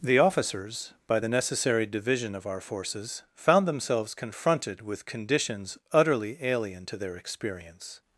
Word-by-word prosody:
The 125 0 +6
officers, 115 - +2
by 110 -1 +3
the 115 +1 -1
necessary 120 -1 +2
division 110 +1 -1
of 95 -1 -9
our 95 -1 -5
forces, 100 +5 -6
found 190 +4 +6
themselves 115 -7 -1
confronted 125 +4 -1
with 105 -2 -8
conditions 110 -5 -1
utterly 140 -8 +4
alien 110 -8 -2
to 110 - -8
their 95 -3 -7
experience. 90 -2 -9
110 Hz, 140 wpm, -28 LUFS, 100-125 Hz, -, The